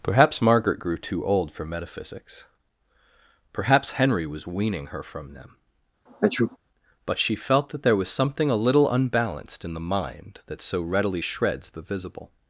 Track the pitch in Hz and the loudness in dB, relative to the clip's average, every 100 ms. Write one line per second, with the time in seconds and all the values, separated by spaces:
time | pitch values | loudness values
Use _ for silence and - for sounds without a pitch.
0 | - 107 151 - 113 117 107 - 87 82 | 2 6 6 6 4 6 4 -2 -4 -4
1 | - 87 - 98 80 - 80 85 85 - | -4 -4 2 0 0 -6 -8 -8 -8 -10
2 | - - - - - _ _ _ _ _ | -10 -10 -14 -16 -18 _ _ _ _ _
3 | _ _ _ _ _ - 104 135 - - | _ _ _ _ _ -6 4 4 4 0
4 | 135 101 78 76 90 90 107 87 71 78 | 2 2 -2 -6 -6 -2 -2 -2 -8 -10
5 | - 82 71 67 62 _ _ _ _ _ | -10 -12 -12 -16 -20 _ _ _ _ _
6 | - - 214 - 117 - _ _ _ _ | -20 0 2 4 -2 -2 _ _ _ _
7 | - 90 - 104 - 135 143 143 135 104 | -6 -2 -2 -2 2 0 0 0 2 2
8 | 95 - 135 139 151 110 117 143 147 127 | 2 0 0 0 0 2 4 4 4 2
9 | 131 117 113 76 - - 87 82 82 98 | 2 0 0 -4 -10 -10 -8 -6 -2 -2
10 | 78 78 95 - - - - 90 85 95 | -2 -8 -16 -20 -14 -6 -4 -2 0 0
11 | 101 92 - - 110 73 - 80 87 98 | 0 -2 -4 -2 -2 -2 -10 -14 -8 -8
12 | 92 - 80 _ | -8 -14 -18 _